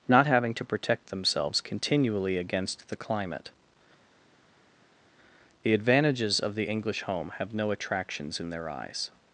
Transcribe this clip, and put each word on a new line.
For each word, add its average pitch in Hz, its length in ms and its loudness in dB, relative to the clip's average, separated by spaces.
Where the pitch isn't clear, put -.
Not 131 200 8
having 120 280 4
to - 100 -6
protect - 440 0
themselves 90 520 0
continually 104 760 0
against 92 520 -4
the - 60 -6
climate, 92 560 -6
the 110 100 4
advantages 123 680 2
of 104 160 -2
the 107 100 -2
English 107 380 -4
home 85 360 -4
have 110 140 -6
no 107 180 0
attractions 92 680 -4
in 85 120 -6
their 82 180 -6
eyes. 60 400 -8